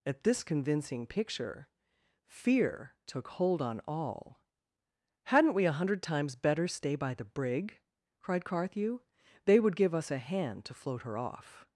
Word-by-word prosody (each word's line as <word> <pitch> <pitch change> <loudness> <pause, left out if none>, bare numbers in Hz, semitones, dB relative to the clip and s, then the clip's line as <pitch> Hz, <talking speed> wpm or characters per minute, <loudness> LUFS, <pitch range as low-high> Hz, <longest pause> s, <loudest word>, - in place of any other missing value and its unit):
At 135 0 -4
this 235 +3 +3
convincing 145 -5 -1
picture, 210 - -5 0.6
fear 265 - +1
took - - -8
hold 180 -3 +1
on 115 -5 -3
all. 155 +1 -6 0.9
"Hadn't 295 +3 +7
we 195 - +4
a 170 - +5
hundred 185 +6 0
times 145 -4 -2
better 150 +6 +2
stay 145 -4 -2
by 135 -3 -3
the 125 - -9
brig?" 135 - -4 0.4
cried 180 -2 -2
Carthew. 205 +7 -2 0.4
"They 205 +3 +10
would 215 -5 +3
give 190 -1 +4
us 160 -1 -1
a 140 - -1
hand 180 +6 -4
to - - -10
float 125 -2 -7
her 110 -4 -6
off." 120 -1 -9
160 Hz, 160 wpm, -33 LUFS, 140-195 Hz, 0.9 s, They